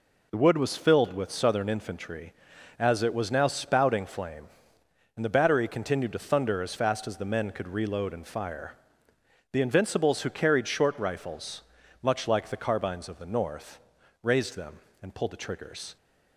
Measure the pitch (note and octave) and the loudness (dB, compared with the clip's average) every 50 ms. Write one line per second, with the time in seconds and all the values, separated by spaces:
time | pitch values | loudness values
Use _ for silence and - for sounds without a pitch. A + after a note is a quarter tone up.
0 | _ _ _ _ _ _ - G#2+ C3 E3 E3+ D#3 C3+ A#2 - - - D#3 D#3+ D3 | _ _ _ _ _ _ 0 6 6 6 6 6 0 -2 -2 2 6 6 8 8
1 | A#2+ F#2 F2+ F#2+ F#2+ - - - - A#2+ G#2+ G2+ G2 G#2 A2 G#2+ - - F#2 E2+ | 6 4 0 -6 -6 -6 -4 2 2 2 4 2 0 0 -2 -2 -4 -8 -10 -10
2 | - - E2+ D#2 E2 E2+ _ _ _ _ - - - - - - A#2 A#2+ A#2+ G#2 | -10 -12 -12 -12 -12 -14 _ _ _ _ -20 -20 -20 -20 -6 0 2 2 4 4
3 | A2 A#2 - A#2 A2+ G2+ B2 C3+ C#3+ C3 - - - - C3+ B2+ C3+ C3 A#2 G2+ | 2 0 0 -2 -2 0 2 2 2 2 0 -4 -2 2 4 4 6 4 4 0
4 | F#2+ - - - F#2 E2+ D#2 D2+ D2+ - - _ _ _ _ _ _ _ _ _ | -2 -4 -8 -8 -8 -8 -10 -14 -16 -20 -20 _ _ _ _ _ _ _ _ _
5 | _ _ _ A2+ A2+ A2 G2 C3+ D#3 E3 D#3 C3 A#2 A2 - A#2 G#2+ - C#3+ C#3 | _ _ _ -6 -4 2 2 4 4 4 4 2 2 -2 -4 -8 -2 -2 0 0
6 | B2+ A2 F#2+ G2+ - - D3 C#3+ C3+ A2 G#2 F#2 F2+ F#2 - - A#2 G#2+ G#2+ - | 0 -2 -4 -8 -2 0 0 0 2 0 -2 -2 -2 -6 -4 0 0 0 0 -2
7 | - A2+ G2 - G2+ G2 A2 A2+ G#2+ G2+ F#2+ - F#2+ F#2 F#2 G#2+ A2 G#2 G2+ G2+ | -6 -10 -8 -8 -4 -2 -2 -2 -2 -2 -6 -10 -10 -6 -4 -2 -2 -2 -2 -2
8 | G2+ F#2 E2+ E2+ E2 - - A2+ G2+ F2+ D#2+ D2 - - - _ _ _ _ _ | -4 -4 -6 -10 -14 -8 -8 -6 -6 -6 -8 -10 -12 -14 -16 _ _ _ _ _
9 | _ _ _ _ _ _ _ _ _ _ - C3 C3 B2+ A#2 E3+ G#3+ - - F#3+ | _ _ _ _ _ _ _ _ _ _ 0 0 0 4 4 4 4 4 0 2
10 | D#3 D3+ C3+ - - C#3 - - - D#3 D3+ C3 A#2 - - - D3 C#3+ - - | 2 2 2 2 -2 -6 -2 0 2 4 4 4 2 -2 0 2 2 0 2 -2
11 | G#2+ F#2+ F2+ E2+ - F2 D#2 D2+ - - - - _ _ _ _ _ - - _ | -4 -4 -4 -6 -10 -12 -10 -10 -10 -12 -14 -14 _ _ _ _ _ -20 -20 _
12 | - C3 C3 - - A#2+ A2 G#2 - - - - - - A2+ G#2+ G2 F#2+ F2+ F2 | 0 0 0 0 2 2 2 2 2 -4 -10 -6 -2 -2 0 0 0 -2 -4 -6
13 | F2 - E2+ - E2+ E2+ G#2+ A#2+ G2+ D2+ D2 D2 - - - - _ _ _ _ | -10 -12 -14 -12 -10 -4 -2 -2 -2 -2 -6 -12 -14 -18 -20 -20 _ _ _ _
14 | _ _ _ _ - A#2 B2 C3+ A2+ - - F#2+ E2 C#2+ - - _ _ _ _ | _ _ _ _ 0 2 2 2 2 -2 -8 -10 -12 -12 -14 -18 _ _ _ _
15 | - F#2+ - - A#2+ A2 - - - - F#2+ - D2 C#2+ - - - - - _ | -16 -16 -6 -6 -6 -6 -6 -10 -8 -10 -8 -10 -10 -16 -14 -14 -14 -14 -16 _
16 | _ _ _ _ _ _ _ | _ _ _ _ _ _ _